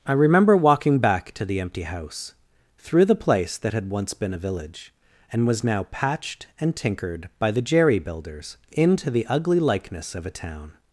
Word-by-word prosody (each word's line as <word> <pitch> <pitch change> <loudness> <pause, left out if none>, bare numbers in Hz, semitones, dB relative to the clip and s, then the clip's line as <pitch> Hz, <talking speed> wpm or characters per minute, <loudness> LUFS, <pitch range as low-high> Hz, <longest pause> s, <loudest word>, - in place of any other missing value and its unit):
"I 135 - -1
remember 180 +9 +6
walking 145 -3 +4
back 115 -8 +1
to 110 - -7
the 100 -1 -3
empty 90 0 -7
house, 80 -2 -10 0.5
through 170 +4 +4
the 225 - +4
place 90 - -1
that 110 -1 -4
had 110 -4 -5
once 100 -1 -4
been 105 -3 -5
a 90 - -7
village 85 -3 -9 0.4
and 115 +1 0
was 120 -1 0
now 110 -5 0
patched 150 +4 -5
and 160 +1 -1
tinkered 95 -5 -6
by 110 -1 0
the 125 - -1
jerry 160 -3 +4
builders 80 -2 -12
into 165 -1 +2
the 120 -2 -1
ugly 170 +7 +1
likeness 140 - -3
of - - -10
a - - -8
town. 75 -1 -13
110 Hz, 185 wpm, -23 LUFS, 90-150 Hz, 0.5 s, remember